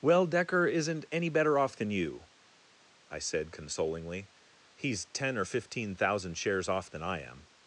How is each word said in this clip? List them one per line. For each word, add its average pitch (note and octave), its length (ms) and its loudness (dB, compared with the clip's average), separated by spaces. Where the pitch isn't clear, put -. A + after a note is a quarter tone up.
"Well, F3 240 6
Decker F3 400 2
isn't D#3 460 0
any E3+ 180 0
better D3+ 300 4
off C3+ 160 2
than G#2 160 -2
you," D#2+ 340 -2
I D2+ 120 -8
said D#2+ 340 -2
consolingly. E2 760 -4
"He's A#2+ 300 -4
ten C3+ 320 -4
or G2 80 0
fifteen G#2+ 540 -4
thousand F#2+ 400 0
shares G2 320 0
off F#2+ 200 0
than D#2 140 -10
I F2 160 -4
am." C2 300 -14